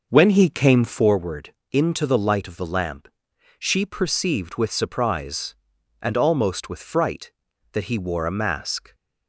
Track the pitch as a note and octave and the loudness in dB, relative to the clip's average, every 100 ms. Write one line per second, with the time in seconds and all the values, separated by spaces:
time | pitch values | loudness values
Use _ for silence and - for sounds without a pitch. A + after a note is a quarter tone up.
0 | _ B2+ G3 G3 F#3 - C#3 B2 A#2 - | _ 6 6 6 4 4 4 4 2 2
1 | G#2+ G2+ F2 D2+ - _ _ C3+ E3 E3 | 2 2 -2 -10 -14 _ _ 0 0 -2
2 | C#3+ B2 G2+ G#2 F2+ E2+ F2 F#2 E2+ C#2 | 0 0 2 0 -4 -8 -4 -2 -4 -8
3 | - _ _ _ _ _ - F#3+ G3+ - | -18 _ _ _ _ _ -4 -2 -2 -4
4 | F3+ - F#3 B2+ E2 - A2+ - G#2+ - | -4 -2 -2 -2 -4 -4 -2 -2 -4 -2
5 | A#2+ E2+ C#2+ C#2+ - _ _ _ _ _ | -2 -2 -6 -10 -12 _ _ _ _ _
6 | A2+ A2+ D3 D#3 G2+ - - E2+ - E3 | -4 0 2 2 0 -2 -10 -12 -4 -2
7 | D3 D2 - _ _ _ _ A2 - A#2 | -2 -4 -14 _ _ _ _ -6 -4 -4
8 | F2+ E2+ E2 G2 G#2+ D2+ - - - _ | -2 -2 -2 -2 -2 -4 -6 -10 -12 _
9 | _ _ | _ _